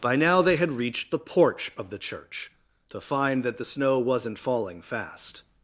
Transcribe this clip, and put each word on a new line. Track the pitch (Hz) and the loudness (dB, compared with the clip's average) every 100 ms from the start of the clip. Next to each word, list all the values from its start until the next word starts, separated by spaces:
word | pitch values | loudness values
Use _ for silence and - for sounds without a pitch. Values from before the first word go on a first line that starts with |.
By | 120 | 2
now | 135 160 185 | 2 6 6
they | 180 | 6
had | 160 170 | 4 2
reached | 123 120 - - | 0 -4 -4 -4
the | 160 | -6
porch | - - 147 - - - | 0 4 4 4 -8 -8
of | 98 | -10
the | 104 | -10
church, | - 85 73 - - _ _ _ _ | -10 -12 -12 -12 -12 _ _ _ _
to | 104 | -14
find | - 139 139 131 | -4 -2 0 0
that | 123 117 | -2 -4
the | |
snow | 120 139 135 131 | -4 0 2 2
wasn't | 120 123 113 104 | 2 0 -2 -6
falling | 131 123 98 85 | -2 -2 -2 -8
fast. | - 117 85 - - - _ _ | -8 -8 -8 -10 -12 -12 _ _